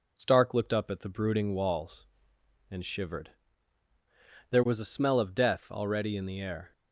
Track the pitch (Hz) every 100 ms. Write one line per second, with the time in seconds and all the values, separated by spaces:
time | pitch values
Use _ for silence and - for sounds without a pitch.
0 | _ - - 131 123 120 110 110 - 98
1 | 101 92 110 107 104 95 98 82 82 -
2 | _ _ _ _ _ _ _ 95 85 -
3 | 90 80 78 _ _ _ _ _ _ _
4 | _ _ _ - _ 123 123 110 107 -
5 | 139 127 98 95 123 95 - 104 104 104
6 | 107 101 95 95 95 82 87 _ _